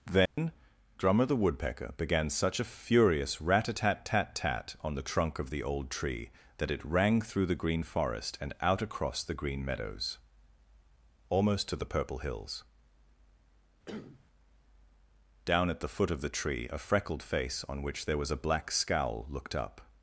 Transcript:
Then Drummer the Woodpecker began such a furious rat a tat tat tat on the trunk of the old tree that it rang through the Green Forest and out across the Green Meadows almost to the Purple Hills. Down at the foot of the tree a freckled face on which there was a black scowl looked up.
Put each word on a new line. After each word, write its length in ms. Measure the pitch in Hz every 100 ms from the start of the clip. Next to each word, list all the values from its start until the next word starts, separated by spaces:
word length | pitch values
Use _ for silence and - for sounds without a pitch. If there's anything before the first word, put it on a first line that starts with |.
| -
Then 420 | 92 92 - 160 - - _ _ -
Drummer 280 | 95 104
the 100 | 127
Woodpecker 580 | 135 95 71 69 - 58 -
began 320 | 76 82 78
such 300 | - 95 -
a 60 |
furious 760 | 120 - - 120 107 76 67 -
rat 260 | 80 98 113
a 60 |
tat 320 | - 107 92
tat 280 | - 107 -
tat 420 | - 80 58 - -
on 140 | 78
the 80 | 69
trunk 360 | - - 80 -
of 100 | 76
the 140 | 73
old 260 | 62 71 65
tree 420 | - 71 60 57 - - -
that 140 | 76
it 140 | 71
rang 360 | 69 87 104 113
through 260 | 107 101 90
the 80 |
Green 280 | 85 82 82
Forest 540 | 80 85 69 55 - -
and 120 | 71 -
out 200 | 87 98
across 420 | 107 - 69 -
the 100 | -
Green 320 | 76 73 69
Meadows 520 | 67 58 53 53 - - - - - _ _ - _ _ _ _ _
almost 400 | 92 104 101 -
to 80 | 78
the 80 |
Purple 320 | - 78 - 64
Hills. 480 | 73 55 50 - - _ _ _ _ _ - _ _ _ _ _ - 208 - - - _ _ _ _ - - _ _ _ _ _
Down 240 | - 87 87
at 100 | 80
the 80 | 76
foot 240 | - 98
of 80 | 76
the 100 | 73
tree 380 | - 80 64 60
a 60 | 76
freckled 460 | - 101 - 73
face 400 | - 78 65 - -
on 120 | 69
which 240 | 71 -
there 120 | - 73
was 140 | 73
a 60 | 73
black 320 | 78 80 -
scowl 560 | - - 82 64 55 60
looked 260 | 71 -
up. 340 | 73 50 - - -